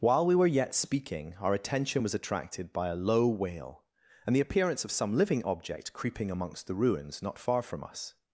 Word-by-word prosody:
While 125 Hz, +8 st, +5 dB
we 180 Hz, -, +6 dB
were 180 Hz, 0 st, +7 dB
yet 135 Hz, -6 st, +2 dB
speaking 90 Hz, -, -1 dB
our 100 Hz, 0 st, +1 dB
attention 135 Hz, +6 st, 0 dB
was 105 Hz, -3 st, -1 dB
attracted 90 Hz, -2 st, -5 dB
by 90 Hz, 0 st, -2 dB
a 85 Hz, -, -3 dB
low 110 Hz, +6 st, +4 dB
wail, 90 Hz, -, -4 dB, 0.4 s
and 120 Hz, -, +2 dB
the 135 Hz, -, +6 dB
appearance 180 Hz, +4 st, +2 dB
of -, -, -5 dB
some 105 Hz, 0 st, 0 dB
living 165 Hz, -, +3 dB
object 95 Hz, -3 st, -5 dB
creeping 110 Hz, -4 st, -4 dB
amongst 90 Hz, -1 st, -6 dB
the 95 Hz, -, -3 dB
ruins 85 Hz, -, 0 dB
not -, -, -6 dB
far 125 Hz, 0 st, +1 dB
from 120 Hz, -, -9 dB
us. -, -, -9 dB
110 Hz, 200 wpm, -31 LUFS, 90-135 Hz, 0.4 s, were